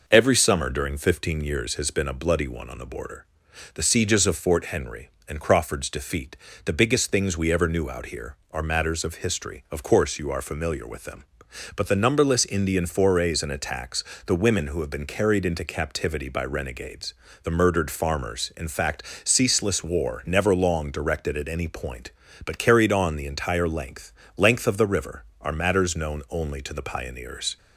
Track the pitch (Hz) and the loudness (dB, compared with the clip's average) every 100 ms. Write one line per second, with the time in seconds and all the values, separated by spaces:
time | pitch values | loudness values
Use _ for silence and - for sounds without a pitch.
0 | _ 110 123 120 - 90 65 65 71 71 | _ 6 8 4 4 2 0 -2 -4 -2
1 | 95 87 - 78 73 71 58 - 76 - | 0 0 -2 -4 -4 -4 -4 -4 -4 -2
2 | 69 65 80 82 67 58 60 65 64 - | -4 -4 0 0 -2 -8 -12 -14 -10 -10
3 | - - _ _ _ - - - - 120 | -10 -14 _ _ _ -20 -16 -4 2 4
4 | 107 107 95 85 90 85 - 82 60 57 | 6 4 4 2 2 2 2 -8 -8 -12
5 | - _ - 76 - 92 78 71 - 73 | -16 _ -12 -8 4 4 4 -6 -6 -8
6 | - 85 64 - - - - 80 113 120 | -6 -6 -6 -16 -20 -8 -4 0 2 2
7 | - 104 98 82 82 82 82 82 69 62 | 2 0 0 0 0 2 2 0 -4 -8
8 | - - 58 - _ 80 78 80 80 85 | -12 -12 -12 -16 _ -6 -2 0 0 -2
9 | 85 - 90 - - 80 _ - - 107 | -6 -6 -6 -6 -8 -14 _ -10 4 4
10 | 76 - 71 67 - 76 82 71 57 57 | 4 -2 -6 -6 -6 -4 -4 -4 -8 -12
11 | - - - _ - - - - 98 98 | -14 -16 -20 _ -20 -16 -12 -6 0 2
12 | 120 147 139 120 - 98 98 92 85 - | 4 4 4 4 2 0 2 2 0 4
13 | 98 90 85 76 76 69 - 64 62 - | 4 6 2 0 -4 -6 -6 -8 -6 -8
14 | - - - 87 113 104 73 76 73 71 | -8 -14 -2 2 4 2 0 -4 -4 -6
15 | 73 - 107 104 92 82 - - 82 - | -8 -2 2 2 0 -4 -6 -6 -6 -4
16 | 90 87 67 65 65 71 65 62 - - | -4 -4 -6 -6 -4 -6 -6 -10 -12 -12
17 | - - - - 85 82 90 85 73 - | -14 -14 -20 -10 -2 4 4 4 -2 -2
18 | 80 76 58 57 - - 80 - 78 - | 0 0 -4 -8 -8 -8 -6 -2 -4 -4
19 | - - - - 127 - 104 - 80 85 | -14 -10 0 2 4 2 0 -2 0 0
20 | 62 57 - 92 101 90 90 82 73 71 | 0 -4 0 4 4 4 4 2 -2 -4
21 | 76 78 - 71 76 82 82 - 73 58 | -2 -2 -2 -4 -4 -4 -4 -6 -10 -10
22 | - _ - - - 82 - 117 110 101 | -16 _ -20 -12 -10 0 6 6 6 4
23 | 90 76 71 71 - 87 85 80 65 - | 2 0 -6 -6 -2 0 0 -2 -8 -14
24 | - _ - - 104 117 - 101 107 92 | -20 _ -18 4 4 4 0 2 2 2
25 | - - - _ 73 80 90 92 90 82 | -2 -14 -18 _ -6 0 2 4 2 0
26 | 78 76 - 85 76 71 67 71 - - | -4 -4 -6 -4 -4 -6 -8 -10 -6 -8
27 | 64 62 62 - - - _ | -8 -10 -12 -8 -8 -8 _